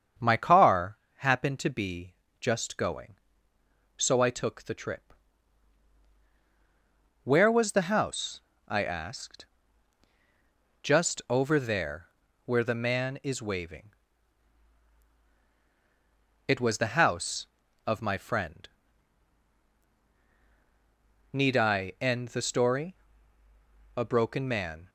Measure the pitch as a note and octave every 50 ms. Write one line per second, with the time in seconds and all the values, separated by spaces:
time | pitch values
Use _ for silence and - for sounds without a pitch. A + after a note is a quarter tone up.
0 | _ _ _ - A#2 A#2 A#2 - - - F3 F#3+ F#3 B2 G2 F2+ F2 G2 - _
1 | _ _ _ - - C3+ B2+ - - C#3+ C#3 - - D#3+ C3 - G2+ F#2 F2 F2
2 | F2 F#2 _ _ _ _ _ _ - B2 A2+ A2+ - - - - A2 F2+ D#2 B1+
3 | B1 - - _ _ _ _ _ _ _ _ _ _ _ _ _ _ _ _ -
4 | - - C3 B2 B2 B2 - - - A2+ - - - - A2+ - - - F2 -
5 | _ _ - _ _ _ _ _ _ _ _ _ _ _ _ _ _ _ _ _
6 | _ _ _ _ _ _ _ _ _ _ _ _ _ _ _ _ _ _ _ _
7 | _ _ _ _ _ A#2+ C3+ E3 G3+ A3+ A#3 A#3 A#3 G#3 - G3 F3+ E3+ G#3+ G3
8 | A#2+ D2+ - - - - - - _ _ _ _ _ _ G#2+ G#2 G2 - F2 E2+
9 | D#2+ F#2 - - - - - - - _ _ _ _ _ _ _ _ _ _ _
10 | _ _ _ _ _ _ _ _ _ _ _ _ _ _ _ _ - - C#3+ E3
11 | E3+ - - - - - B2 C3 C3+ C3+ D#3 D3 B2+ A2+ G#2+ F#2+ E2 D2 D2 E2+
12 | - _ _ _ _ _ _ _ _ - A#2+ A#2+ A#2 A#2+ A#2 A#2 A#2 A#2+ B2 B2+
13 | C3 C3 C3+ C#3 - C#3 C3 - A2+ G#2 G2 F2+ E2+ E2 D#2+ - - - _ _
14 | _ _ _ _ _ _ _ _ _ _ _ _ _ _ _ _ _ _ _ _
15 | _ _ _ _ _ _ _ _ _ _ _ _ _ _ _ _ _ _ _ _
16 | _ _ _ _ _ _ _ _ _ - C3+ - B2 A#2 G#2 - A#2 G#2+ - D#3
17 | E3 A#2 F2 E2+ - - - - - _ _ _ _ _ _ _ _ A2+ A2 G2+
18 | A2 G#2 G2 F#2+ - - A#2+ A2 F#2 D#2 D#2+ - - - _ _ _ _ _ _
19 | _ _ _ _ _ _ _ _ _ _ _ _ _ _ _ _ _ _ _ _
20 | _ _ _ _ _ _ _ _ _ _ _ _ _ _ _ _ _ _ _ _
21 | _ _ _ _ _ _ - C3+ C#3 C3+ B2 B2 A2+ A2 G2+ G2 F#2+ F#2+ - _
22 | C3 C3 A#2+ A#2+ B2 A#2+ - B2+ - - - C3 B2 B2 B2+ C3+ D#3 F#3 - _
23 | _ _ _ _ _ _ _ _ _ _ - _ _ _ _ - - - _ B2
24 | A#2 A2 B2+ A#2 A2+ A2 - D3 C3+ C3 A#2+ G#2 F#2 E2 D#2 D#2+ F2+ -